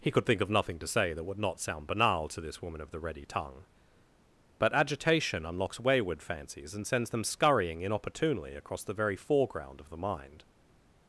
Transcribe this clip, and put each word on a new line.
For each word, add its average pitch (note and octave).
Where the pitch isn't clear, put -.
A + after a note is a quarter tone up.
He D3
could A#2
think G#2
of F#2+
nothing G2
to E2
say F#2
that D#2+
would F#2+
not G2+
sound D#2
banal F#2
to -
this D#2
woman E2
of D2+
the E2
ready D#2
tongue. C#2
But A2
agitation D3
unlocks F2+
wayward A#2
fancies D2+
and G#2
sends B2
them A2+
scurrying G2
inopportunely G2+
across -
the G#2
very G#2
foreground F2
of D2+
the D#2+
mind. D#2